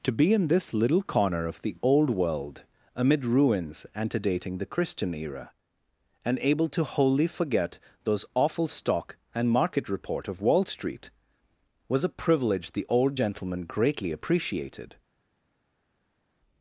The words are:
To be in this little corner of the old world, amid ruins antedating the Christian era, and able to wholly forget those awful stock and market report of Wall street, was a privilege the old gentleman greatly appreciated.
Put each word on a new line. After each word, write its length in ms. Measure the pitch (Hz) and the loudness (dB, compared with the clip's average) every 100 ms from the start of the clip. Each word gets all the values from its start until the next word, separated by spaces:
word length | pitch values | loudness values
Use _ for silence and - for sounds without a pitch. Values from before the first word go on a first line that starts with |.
To 80 | - | -2
be 220 | 113 165 | 2 4
in 140 | 214 160 | 4 2
this 260 | 180 - | 0 0
little 300 | 110 120 175 | 0 2 2
corner 420 | - 113 98 87 | 2 2 2 0
of 160 | 82 - | -4 -4
the 140 | 87 85 | -8 -2
old 260 | 127 143 151 | 2 4 4
world, 540 | 98 85 76 71 - - _ _ | 2 0 0 -6 -12 -20 _ _
amid 280 | - 127 147 | 0 2 2
ruins 640 | 123 127 143 101 80 76 - | 2 4 4 2 -2 -10 -10
antedating 640 | 107 110 110 101 92 95 92 | -6 -4 -2 0 -2 -4 -6
the 80 | |
Christian 480 | 95 - 175 - 95 | -4 -2 -4 -2 -4
era, 380 | 78 78 69 123 _ _ _ _ _ _ _ | -4 -6 -8 -12 _ _ _ _ _ _ _
and 140 | 117 123 | -4 -2
able 300 | 135 151 160 | 0 0 0
to 140 | - | -2
wholly 440 | 151 - 135 135 170 | -2 2 4 4 0
forget 500 | - 160 110 87 - - _ | -2 0 0 0 -6 -20 _
those 220 | 110 104 - | -2 -2 -2
awful 340 | 123 147 - 165 | 0 0 0 -4
stock 500 | - - 90 - - _ | -2 0 -2 -4 -20 _
and 140 | 117 120 | -2 2
market 400 | 117 170 - 123 | 2 2 0 -2
report 380 | 98 - 78 87 | -6 -4 -6 -4
of 140 | 92 | 0
Wall 240 | 104 165 | 2 4
street, 460 | 196 - 90 58 - _ _ _ _ _ _ _ _ | 2 -4 -6 -8 -16 _ _ _ _ _ _ _ _
was 160 | 131 | 0
a 60 | 170 | 0
privilege 640 | - - 160 120 95 85 | -2 0 2 2 0 -2
the 140 | - - | -8 0
old 260 | 123 135 | 2 2
gentleman 500 | 135 110 98 92 90 | 0 -2 -2 -6 -6
greatly 500 | 85 - 127 147 87 | -6 0 0 0 -6
appreciated. 840 | 76 - 170 - 87 69 - 57 - _ _ _ _ _ _ _ _ _ _ _ _ _ _ _ _ | -6 -2 -2 -2 -6 -6 -12 -16 -20 _ _ _ _ _ _ _ _ _ _ _ _ _ _ _ _